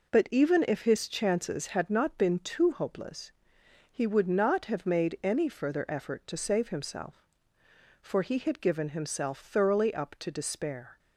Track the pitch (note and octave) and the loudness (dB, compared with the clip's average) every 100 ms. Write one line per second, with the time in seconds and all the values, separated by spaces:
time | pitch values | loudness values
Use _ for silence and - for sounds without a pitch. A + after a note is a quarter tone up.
0 | _ A3+ - B3 D4 F4 C#4 G3+ A#3 G#3+ | _ 2 4 4 6 4 4 0 2 2
1 | - - G3+ F3 - - - G3+ E3+ G#3+ | 0 -2 0 0 -2 -6 -2 -2 0 0
2 | D4+ - F#3 F3+ - - F4 - D3+ - | -2 0 0 0 -4 2 2 2 -6 -6
3 | - - - _ _ _ _ _ _ - | -14 -14 -18 _ _ _ _ _ _ -2
4 | A3+ G#3+ F3+ F#3 A3 F4+ - G#3+ F3+ E3+ | 2 2 4 2 2 0 -2 -4 0 2
5 | E3 - F#3 B3 D#4+ - C#3+ C#3+ - C#3+ | 0 0 -2 0 -2 -4 -4 -4 -4 -6
6 | - C3+ - - - G#3 A#3 D3+ - - | -6 -10 -8 -8 -2 -2 -2 -6 -8 -10
7 | - _ _ _ _ _ _ _ _ _ | -12 _ _ _ _ _ _ _ _ _
8 | - G3 F3 B3+ D#4 C#4+ F#3+ D#3+ D3+ D#3+ | -2 -2 0 -2 -2 0 0 0 -4 -4
9 | D3+ - C#3 C3+ - G#3+ G3 G3+ A3 - | -6 -4 -6 -6 -2 2 4 4 0 -2
10 | D3 - - D3+ - - D3+ B2+ B2 - | -8 -8 -8 -6 -8 -6 -6 -8 -14 -20
11 | _ | _